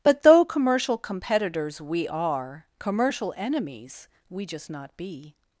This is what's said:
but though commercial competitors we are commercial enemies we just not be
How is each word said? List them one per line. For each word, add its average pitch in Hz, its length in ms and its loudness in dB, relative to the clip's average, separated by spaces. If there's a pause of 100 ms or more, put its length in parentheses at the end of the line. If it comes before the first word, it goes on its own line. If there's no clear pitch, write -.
but 285 200 2
though 330 220 10
commercial 254 520 0
competitors 185 800 -4
we 160 280 -4
are 151 580 -4 (140)
commercial 220 580 -2
enemies 175 720 -8 (220)
we 190 160 -8
just 160 240 -12
not 143 280 -14
be 151 380 -14 (240)